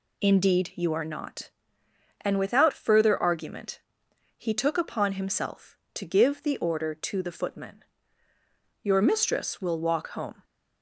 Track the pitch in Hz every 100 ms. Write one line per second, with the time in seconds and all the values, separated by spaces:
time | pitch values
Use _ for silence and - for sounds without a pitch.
0 | _ _ 202 196 190 180 180 - 170 160
1 | 156 156 - - - _ _ _ _ _
2 | _ _ 202 196 196 247 311 - - 214
3 | 214 208 180 170 - - - - _ _
4 | _ _ _ _ - 220 269 311 330 -
5 | 202 190 190 - 139 - - _ _ -
6 | 170 190 262 285 294 277 170 160 160 156
7 | - 196 175 - 180 - 113 - _ _
8 | _ _ _ _ _ _ _ _ 202 190
9 | 214 427 - - - - 180 165 165 165
10 | - - 135 - _ _ _ _